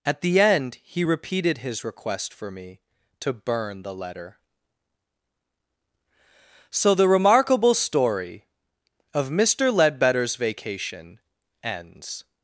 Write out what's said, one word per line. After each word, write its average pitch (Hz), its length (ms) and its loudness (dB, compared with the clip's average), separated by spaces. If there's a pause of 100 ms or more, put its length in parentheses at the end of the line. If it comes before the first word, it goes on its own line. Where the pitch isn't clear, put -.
At 147 160 -2
the 180 180 4
end 165 440 2
he - 200 -4
repeated 165 560 0
his 113 260 -8
request 107 480 -8
for 104 180 -10
me 92 300 -14 (400)
to 139 120 -2
burn 110 500 -4
the 98 120 -8
letter. 90 440 -12 (2250)
So - 240 2
the 190 140 4
remarkable 220 680 4
story 107 720 -2 (680)
of 139 180 -2
Mister 220 400 0
Ledbetter's 131 680 2
Vacation 104 840 -8 (420)
ends. - 600 -12 (200)